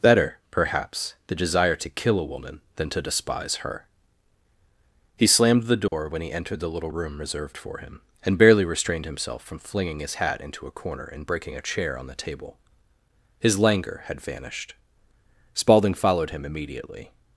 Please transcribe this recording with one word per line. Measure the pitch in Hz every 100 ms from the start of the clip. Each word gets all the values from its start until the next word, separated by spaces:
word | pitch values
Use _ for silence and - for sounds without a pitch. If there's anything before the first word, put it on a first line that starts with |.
Better, | 120 110 78 - _
perhaps, | - 82 76 - - - - -
the |
desire | 87 87 87 90
to | 78 -
kill | - 117 101
a |
woman | 71 67 - - _
than | - 76
to | -
despise | 73 - - - 64 -
her | - - _ _ _ _ _ _ _ _ _ _ _ _ _
He | _ 113
slammed | - 117 120
the | 113 117
door | 104 78 78
when | 80
he | 80
entered | 85 85 82
the | 85
little | 82 80
room | 80 82 73
reserved | 76 76 73 -
for | - -
him, | - - _ _
and | 92 95
barely | 110 107
restrained | 87 80 - 82
himself | 78 69 - -
from | - 78
flinging | - 104 90 76
his | 73
hat | - 80 62
into | 71 - -
a | -
corner | 90 80 -
and | 78 76
breaking | 85 - 65
a |
chair | - - 82 64
on | 65
the |
table. | - - 67 - _ _ _ _ _ _ _ _ _
His | 117 101
languor | 107 98 - - -
had | -
vanished. | - - 123 - - - _ _ _ _ _ _ _ -
Spaulding | - 110 101 90
followed | 98 87 80
him | 78 71
immediately. | 78 71 69 - - - _ _